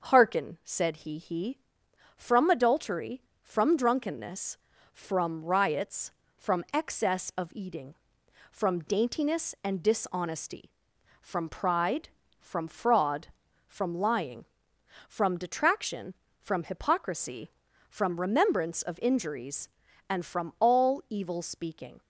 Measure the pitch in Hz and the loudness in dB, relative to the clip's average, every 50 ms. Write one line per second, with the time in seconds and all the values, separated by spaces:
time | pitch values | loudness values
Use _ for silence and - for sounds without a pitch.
0 | - - - 254 233 220 - 165 139 - 170 _ _ - - - 175 165 160 156 | 0 8 8 8 8 8 4 -4 -4 -4 -14 _ _ -12 -4 -2 -2 -2 -2 -6
1 | - 160 151 160 - - 170 165 180 233 269 _ _ _ _ _ _ _ _ _ | -10 -10 -10 -10 -8 -6 -6 -4 -4 -6 -8 _ _ _ _ _ _ _ _ _
2 | - - _ _ - - 240 247 294 359 349 233 247 233 254 311 - - 180 165 | -20 -20 _ _ -2 4 4 4 6 6 4 4 4 4 4 2 -2 -6 -6 -6
3 | 113 214 240 262 _ _ _ _ _ _ - 214 214 285 339 269 254 233 247 269 | -6 -8 -10 -12 _ _ _ _ _ _ 0 2 4 4 4 4 4 2 2 2
4 | - 208 147 113 104 104 185 - - - - _ _ _ _ _ - _ _ - | -2 -4 -8 -6 -8 -10 -10 -10 -10 -12 -12 _ _ _ _ _ -20 _ _ -20
5 | - - 196 185 170 170 165 160 156 165 180 196 202 180 147 139 156 _ - - | -6 -2 0 0 0 0 -2 -6 -2 0 2 2 4 2 0 -2 -4 _ -8 -12
6 | - - _ _ _ _ _ _ - - 190 175 - - - 302 320 - - - | -12 -12 _ _ _ _ _ _ -2 0 0 0 0 -2 -2 -2 -2 -4 -4 0
7 | 226 208 190 185 - - _ - 175 170 - 214 190 180 165 156 131 135 - _ | 0 0 0 0 -4 -8 _ -6 -6 -6 -8 -10 -10 -8 -8 -10 -12 -12 -18 _
8 | _ _ _ _ _ _ _ - - - _ - 220 196 180 175 151 - 196 202 | _ _ _ _ _ _ _ -20 -20 -20 _ 0 0 0 0 0 -2 0 0 2
9 | 233 240 - - 294 294 320 330 - - - _ - 202 196 180 156 214 226 - | 2 0 0 -2 0 0 0 -2 -4 -8 -12 _ -4 -4 -4 2 2 2 2 2
10 | - - - 180 175 165 160 - - - - - - _ _ _ _ _ _ _ | -2 -6 -4 -4 -4 -4 -6 -8 -8 -12 -14 -14 -16 _ _ _ _ _ _ _
11 | _ _ _ _ _ - - 180 165 156 - - - 180 175 170 170 180 240 - | _ _ _ _ _ -6 -4 -4 -4 -4 -6 -2 -2 0 2 2 2 0 0 -2
12 | - - _ _ _ _ _ _ _ - - 175 160 160 - - - 240 240 202 | -6 -12 _ _ _ _ _ _ _ -6 -6 -6 -6 -6 -12 -2 2 4 4 6
13 | 151 143 143 151 175 - - _ _ _ _ _ _ _ - - 202 175 170 170 | 4 2 0 -4 -8 -14 -20 _ _ _ _ _ _ _ -6 -4 -4 -4 -2 0
14 | 196 214 240 214 165 123 120 113 - _ _ _ _ _ _ _ _ _ - - | 0 0 0 0 -2 -4 -8 -14 -18 _ _ _ _ _ _ _ _ _ -20 -20
15 | - _ - - 214 185 180 165 180 180 - - 294 320 403 - - - - 123 | -20 _ -2 0 0 2 2 -2 -6 -8 -4 2 2 2 2 2 -4 -8 -8 -8
16 | 98 - 185 _ _ _ _ _ _ - 208 175 160 - 180 _ - - 330 381 | -10 -12 -14 _ _ _ _ _ _ -2 -2 -2 -2 -6 -8 _ 0 0 0 2
17 | - - 170 - - - 127 120 120 - _ _ _ _ _ _ _ _ _ - | 0 -6 -6 -6 -6 -10 -10 -10 -12 -14 _ _ _ _ _ _ _ _ _ -2
18 | 208 180 175 170 180 190 214 285 392 453 277 196 160 165 170 - - - 165 - | -2 -2 0 -2 -2 0 2 4 4 4 2 0 -2 -2 -4 -6 -6 -6 -6 -2
19 | - 247 262 247 - 156 151 127 120 139 143 - - _ _ _ _ _ _ _ | 0 2 2 2 0 -4 -6 -6 -8 -10 -10 -12 -14 _ _ _ _ _ _ _
20 | _ _ 196 180 170 - - 175 170 165 - _ 226 240 247 254 254 254 269 - | _ _ -4 -4 -4 -4 -4 -4 -4 -4 0 _ 4 6 6 6 4 4 2 0
21 | - _ 220 202 190 165 170 175 170 - - _ 170 165 156 - 135 127 - 123 | -4 _ -6 -6 -4 -4 -4 -6 -6 -8 -10 _ -8 -8 -8 -10 -16 -16 -16 -20
22 | _ | _